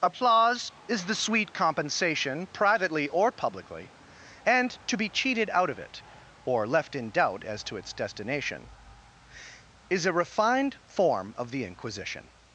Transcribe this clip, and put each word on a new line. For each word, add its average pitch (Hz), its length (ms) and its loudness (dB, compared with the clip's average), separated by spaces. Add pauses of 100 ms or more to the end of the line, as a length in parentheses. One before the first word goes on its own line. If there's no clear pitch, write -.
Applause 233 680 4 (160)
is 196 180 -2
the 180 80 -2
sweet 214 400 0
compensation 156 920 0
privately 180 600 2
or 202 220 2
publicly, 92 600 -6 (560)
and 247 280 2 (120)
to - 100 -2
be 208 140 -2
cheated 226 400 -2
out 180 180 2
of 117 100 -6
it, - 220 -16 (460)
or 117 200 2
left 147 280 0
in 117 160 -6
doubt 120 340 2
as 104 200 -6
to - 120 -8
its - 160 -10
destination, 110 760 -6 (1200)
is 180 160 0
a 185 60 2
refined 226 760 2
form 113 500 0
of 123 140 -6
the 127 160 -4
Inquisition. 98 640 -10 (240)